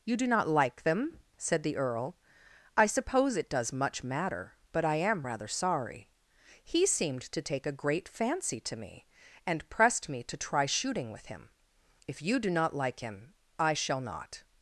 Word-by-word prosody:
"You 240 +2 0
do 255 +1 +1
not 225 -7 +4
like 145 -5 +3
them?" 235 - 0 0.2
said 165 -2 0
the 150 -2 -2
earl. 130 +3 -2 0.6
"I 220 - +9
suppose 260 +2 +2
it - - -2
does 115 -1 0
much 135 +1 -2
matter, 145 +9 -4 0.2
but 165 0 +1
I 155 -1 +3
am 175 - +1
rather 110 -3 -6
sorry. 180 - -2 0.5
He 345 +3 +3
seemed 160 - +2
to 165 - -5
take 140 -5 -4
a 150 - -1
great 145 +5 -1
fancy 335 +12 -2
to - - -5
me, - - -15 0.4
and 170 -4 -2
pressed 230 -4 +5
me 125 -4 -6
to - - -8
try 145 -3 +1
shooting 140 - 0
with 105 - -15
him. - - -14 0.6
If 145 0 -9
you 230 - +2
do 210 -6 -1
not 160 -3 +1
like 130 -3 -2
him, 115 - -11 0.2
I 155 -1 +4
shall 145 -2 0
not." 125 - -10
160 Hz, 185 wpm, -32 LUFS, 135-220 Hz, 0.6 s, I